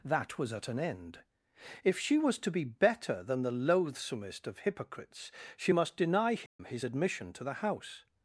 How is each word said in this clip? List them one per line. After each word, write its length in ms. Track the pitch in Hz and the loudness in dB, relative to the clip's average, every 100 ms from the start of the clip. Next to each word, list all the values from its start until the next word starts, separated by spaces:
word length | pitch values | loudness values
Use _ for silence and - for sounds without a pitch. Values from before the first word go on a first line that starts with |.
That 360 | 139 147 - - | 0 -2 0 -4
was 120 | 123 | -4
at 160 | 110 - | -4 -4
an 120 | 120 | -2
end. 400 | 165 95 87 - _ _ _ _ - - | -4 -4 -12 -16 _ _ _ _ -18 0
If 160 | 190 180 | 2 2
she 180 | - 302 | 2 4
was 220 | 302 - | 4 2
to 120 | - | -2
be 120 | 170 | -2
better 600 | 135 110 208 226 - 101 | -4 6 6 6 -4 -4
than 200 | 95 131 | 0 0
the 80 | 127 | 2
loathsomest 960 | 123 139 180 165 127 - 117 98 - - | 0 4 4 4 -4 -6 -6 -8 -8 -10
of 120 | 98 | -4
hypocrites, 720 | 208 180 - - - - - - - | -4 -4 -10 -12 -14 -16 -16 -16 -18
she 160 | - - | -4 4
must 280 | 175 160 - | 4 2 0
deny 360 | 165 190 226 | 4 4 4
him 340 | 233 - _ - | 0 -6 _ -8
his 200 | 120 | -4
admission 480 | 123 127 185 - 90 | -2 0 0 -2 -10
to 100 | - | -8
the 100 | 127 | -8
house. 500 | 131 214 156 - - _ _ | -4 -2 -4 -8 -16 _ _